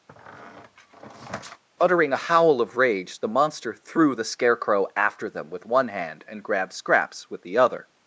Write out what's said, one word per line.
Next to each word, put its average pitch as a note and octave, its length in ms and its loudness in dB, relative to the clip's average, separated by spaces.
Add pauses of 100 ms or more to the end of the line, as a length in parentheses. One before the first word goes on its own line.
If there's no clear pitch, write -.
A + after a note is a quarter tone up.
(1800)
Uttering E3+ 320 2
a B2 40 0
howl E3 440 4
of A2 160 -2
rage G#2+ 440 0
the A#2 80 -4
monster B2+ 440 -2
threw D3 440 0
the A2 80 -4
Scarecrow A#2 720 0
after G#2 340 -2
them D#2 180 -12
with F2 160 -12
one B2 220 0
hand F2 400 -10
and G#2+ 140 -14
grabbed F#2+ 320 -4
Scraps - 560 -2
with - 140 -14
the F2+ 120 -8
other. A#2 320 0 (180)